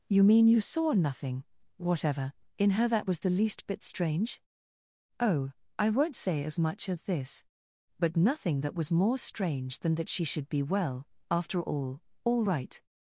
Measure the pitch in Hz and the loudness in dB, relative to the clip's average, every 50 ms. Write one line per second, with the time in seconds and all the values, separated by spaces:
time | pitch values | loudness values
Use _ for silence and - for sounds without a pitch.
0 | _ _ 196 196 196 202 220 226 226 226 226 226 208 - - 320 320 320 277 196 | _ _ 4 6 6 8 8 8 8 6 6 6 4 2 0 0 0 2 2 2
1 | 160 143 135 - - 131 127 131 - _ - - - - _ - 175 175 175 156 | 2 0 -2 -4 -6 -6 -6 -6 -10 _ -20 -20 -20 -20 _ -6 -2 -2 -2 0
2 | - 151 135 143 135 135 - _ - - _ - 202 202 190 214 240 233 226 214 | 0 -2 -2 -2 -4 -6 -8 _ -20 -20 _ 0 2 2 4 2 2 2 0 0
3 | - - 180 - - 185 180 185 220 214 - - - - 196 - - - - - | 0 -2 -2 0 0 0 2 2 0 0 -2 -6 -6 -8 -6 -4 -4 -6 -2 -2
4 | 175 160 151 160 214 233 - - _ _ _ _ _ _ _ _ _ _ _ _ | -2 0 0 -2 -2 -4 -6 -14 _ _ _ _ _ _ _ _ _ _ _ _
5 | _ _ _ _ 247 220 170 143 135 139 - _ - - _ - 202 220 214 247 | _ _ _ _ 0 0 0 0 -2 -4 -8 _ -20 -16 _ -2 -2 0 2 0
6 | 294 339 269 - - 190 160 147 143 156 - - 165 160 - - - - 185 160 | 0 0 -2 -2 -2 0 -2 -2 -2 -2 -2 0 0 0 -2 -4 -4 -4 -4 -4
7 | - - 185 147 131 - - - - _ _ _ _ _ _ _ _ _ _ - | -2 -2 -2 -2 -2 -6 -10 -12 -14 _ _ _ _ _ _ _ _ _ _ -2
8 | 170 165 156 165 170 233 302 - - 175 147 139 135 147 - 175 156 - 170 165 | -2 0 2 2 2 2 2 0 -2 -2 -2 -2 -2 -4 -4 -4 -2 0 0 2
9 | 190 220 254 262 - - - - 190 170 147 131 127 127 - - - 160 160 156 | 2 0 0 -2 -4 -4 -4 -4 -4 -2 -2 -4 -6 -8 -8 -4 -2 -2 -2 -2
10 | 160 - - - 170 - - 156 139 _ - 143 139 143 180 202 180 139 127 127 | -2 -6 -4 -4 -4 -4 -4 -6 -6 _ -4 -4 -2 -2 -2 -2 -2 -2 -4 -8
11 | 143 _ - - _ _ 135 135 139 - - 180 - - 156 143 135 127 135 147 | -12 _ -20 -20 _ _ -2 -2 -2 -2 -4 -4 -4 -2 -4 -4 -4 -6 -8 -10
12 | _ - - - _ 240 240 240 220 208 175 135 127 - - - _ _ _ _ | _ -20 -20 -4 _ 0 0 2 0 0 0 -2 -4 -8 -12 -18 _ _ _ _